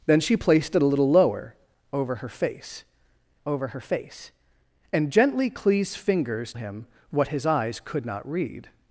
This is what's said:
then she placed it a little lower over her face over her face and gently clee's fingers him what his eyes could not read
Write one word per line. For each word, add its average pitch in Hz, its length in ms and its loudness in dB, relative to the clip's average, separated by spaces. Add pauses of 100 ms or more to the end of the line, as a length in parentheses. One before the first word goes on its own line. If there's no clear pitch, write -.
then 156 140 6
she 220 180 2
placed 160 380 2
it - 60 6
a 143 60 4
little 139 220 4
lower 120 460 2 (380)
over 131 220 -4
her 113 140 -10
face - 540 -6 (640)
over 139 200 -4
her 123 140 -10
face - 520 -8 (600)
and 156 200 0
gently 262 400 2
clee's 202 440 0
fingers 120 600 -2
him 107 280 -10 (240)
what 139 200 0
his 139 180 -4
eyes 120 360 0
could 135 220 -6
not 107 240 -8
read 147 400 -6 (220)